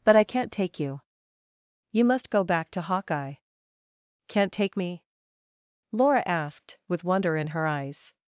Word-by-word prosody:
"But 215 -1 +9
I 215 - +10
can't 250 +3 -2
take 185 -5 -3
you. 140 -2 -4 0.9
You 230 +2 +5
must 255 +1 +2
go 205 -2 +3
back 165 -3 0
to 180 - -3
Hawkeye." 165 -6 -3 0.9
"Can't 200 -3 +2
take 200 -2 0
me?" 175 -3 -5 0.9
Laura 255 +3 +5
asked, 160 -5 -3
with 175 -1 -3
wonder 185 -2 +2
in 155 -1 -1
her 160 0 -1
eyes. 145 -1 -4
180 Hz, 150 wpm, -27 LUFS, 155-210 Hz, 0.9 s, I